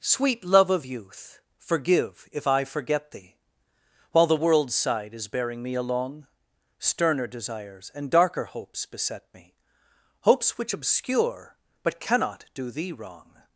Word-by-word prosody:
Sweet 260 -5 +3
love 190 +1 +7
of 175 -8 0
youth, 120 -7 -12 0.2
forgive 170 +2 0
if 145 -1 -6
I 135 0 +4
forget 150 +2 -3
thee 90 -2 -17 0.8
While 165 0 +7
the 160 - +4
world's 155 -5 +3
side 105 -2 0
is 115 -2 -7
bearing 120 +2 -4
me 125 +1 -6
along; 125 +3 -4 0.5
Sterner 155 -7 +2
desires 105 -5 -9
and 145 -1 -6
darker 170 +4 +4
hopes - - -8
beset - - -4
me, - - -24 0.6
Hopes - - +4
which - - -3
obscure 445 - 0 0.3
but - - -1
cannot - - -1
do 130 -4 -7
thee 165 +7 -6
wrong. 95 - -16
135 Hz, 140 wpm, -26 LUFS, 120-165 Hz, 0.8 s, love